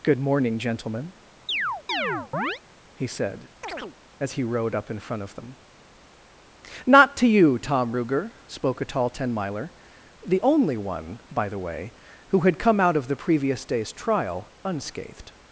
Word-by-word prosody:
"Good 150 -4 +3
morning, 135 -4 +1
gentlemen," 115 +6 -5 1.8
he - - -5
said, - - -6 0.7
as 140 - -4
he 135 - -3
rode 115 -1 -2
up 105 +2 -5
in 110 - -7
front 105 0 -8
of 100 0 -13
them. 125 +3 -15 1.3
"Not 280 +1 +10
to 245 - +5
you, 175 - +7
Tom 125 -3 -1
Ruger," 125 - -2
spoke 130 -3 -3
a - - -1
tall 125 -2 -1
Ten 130 -1 -4
Miler 105 -1 -5 0.5
the 185 +1 +2
only 265 - +4
one, 95 -1 -8
by 105 - -1
the 100 0 -8
way, 85 -3 -8 0.3
who 190 - +3
had 185 -3 +4
come 225 -3 +4
out 175 -3 +4
of 140 -5 -1
the 140 - -1
previous 140 -6 0
day's 110 -3 -3
trial 215 -4 -2
unscathed. 175 -8 -8
130 Hz, 150 wpm, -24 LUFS, 115-175 Hz, 1.8 s, Not